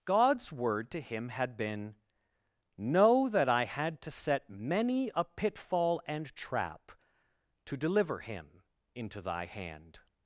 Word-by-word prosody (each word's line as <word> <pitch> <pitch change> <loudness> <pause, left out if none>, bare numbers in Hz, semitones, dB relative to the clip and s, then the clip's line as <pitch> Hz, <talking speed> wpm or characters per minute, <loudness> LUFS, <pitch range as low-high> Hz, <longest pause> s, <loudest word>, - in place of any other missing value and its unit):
God's 240 +4 +4
word 115 -5 -2
to 170 - -5
him 115 -1 -7
had 125 0 -3
been: 105 -1 -5 0.8
"Know 210 - +6
that 195 - +3
I 120 0 +4
had 150 +5 -4
to 155 - -10
set 140 -2 -1
many 215 - 0
a 170 - +3
pitfall 170 -2 -1
and 150 -2 -6
trap - - -5 0.7
to 140 - -6
deliver 170 +5 +1
him 90 -10 -12 0.3
into 105 -4 -9
thy 85 -2 -4
hand. 85 -4 -12
140 Hz, 135 wpm, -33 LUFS, 105-175 Hz, 0.8 s, Know